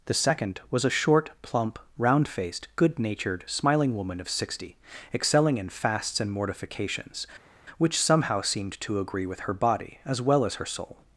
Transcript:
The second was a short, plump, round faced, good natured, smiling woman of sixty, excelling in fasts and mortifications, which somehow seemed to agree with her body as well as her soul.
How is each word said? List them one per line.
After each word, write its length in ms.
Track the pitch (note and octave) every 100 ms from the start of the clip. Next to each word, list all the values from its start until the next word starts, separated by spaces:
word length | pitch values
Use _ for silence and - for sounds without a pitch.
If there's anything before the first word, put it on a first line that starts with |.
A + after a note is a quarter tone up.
The 80 | -
second 460 | A#2 C3+ D3 G#2 F#2 -
was 120 | B2
a 60 | C3+
short, 400 | - - D#3 D#3 -
plump, 340 | - A#2+ A2+ - - -
round 300 | A#2+ C#3+ D3
faced, 400 | - F2 - -
good 220 | - E3 -
natured, 480 | A2 G#2 G#2 F#2
smiling 520 | - - C#3 D3+ C#3 G#2+
woman 240 | F#2 F2+
of 80 | F2+
sixty, 500 | - G#2 - F2 - - - -
excelling 440 | - - D3 D#3 B2
in 120 | F#2
fasts 520 | - A#2+ G#2+ - -
and 100 | G#2
mortifications, 960 | G2+ G2+ F#2+ - - G2+ - - - - - - - - -
which 220 | E3 -
somehow 420 | - D#3+ C3+ G2+
seemed 360 | - G#2+ G2 -
to 180 | - G#2
agree 260 | F#2+ G2 F#2
with 140 | F#2
her 140 | -
body 460 | G2 A#2 A2 - -
as 160 | - B2
well 240 | B2 C#3+
as 120 | G#2+ -
her 100 | F#2
soul. 320 | - F2 - _